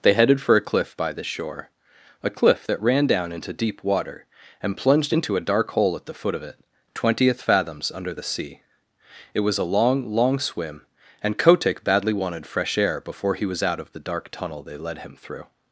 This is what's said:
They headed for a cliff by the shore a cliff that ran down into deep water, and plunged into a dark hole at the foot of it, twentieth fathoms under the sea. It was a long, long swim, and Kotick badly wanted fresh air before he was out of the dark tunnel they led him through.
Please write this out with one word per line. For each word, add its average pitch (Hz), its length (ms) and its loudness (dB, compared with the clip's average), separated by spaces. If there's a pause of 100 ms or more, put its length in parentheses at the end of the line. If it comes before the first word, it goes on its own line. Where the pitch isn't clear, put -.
They 101 120 6
headed 123 280 6
for 117 140 4
a 104 60 4
cliff - 360 -2
by 82 160 -2
the 82 120 -10
shore 76 460 -8 (520)
a 104 80 -2
cliff - 380 2
that 101 160 -2
ran 131 240 2
down 90 260 0
into - 220 -8
deep - 300 -4
water, 92 420 -2 (340)
and 101 160 -4
plunged 139 360 2
into 147 240 0
a 85 100 -2
dark 104 240 0
hole 98 240 2
at 78 120 -10
the - 80 -12
foot 98 200 -4
of 78 80 -6
it, 73 140 -12 (360)
twentieth 120 480 2
fathoms 80 540 0
under 90 180 -6
the - 120 -10
sea. 73 360 -8 (760)
It 107 60 2
was 101 140 0
a 90 140 -2
long, 117 420 2
long 127 280 2
swim, 78 420 -6 (400)
and 107 160 -2
Kotick 165 460 4
badly 101 280 2
wanted 90 320 -4
fresh - 320 -4
air 87 240 0
before 92 360 -4
he 107 100 -2
was 92 160 -4
out 87 160 0
of 80 140 -12
the 80 80 -12
dark 85 320 -6
tunnel 78 320 -8
they 73 140 -12
led 80 200 -6
him 69 180 -14
through. 71 300 -12 (260)